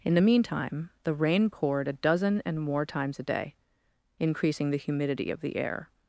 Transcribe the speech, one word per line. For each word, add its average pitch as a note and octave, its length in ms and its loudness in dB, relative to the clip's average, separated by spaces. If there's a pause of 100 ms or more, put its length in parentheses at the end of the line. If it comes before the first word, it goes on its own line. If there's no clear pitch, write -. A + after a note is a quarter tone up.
In E3+ 120 2
the F3 60 6
meantime E3+ 680 2 (140)
the D#3+ 100 0
rain E3 360 2
poured C#3 380 -2
a C#3 40 -4
dozen F3+ 540 2
and D#3+ 140 -2
more D3 260 -2
times C#3 320 -4
a - 40 -10
day, - 340 -4 (640)
increasing D#3 520 0
the C#3+ 80 0
humidity C#3+ 520 -2
of - 100 -6
the - 160 -6
air. - 340 -6 (200)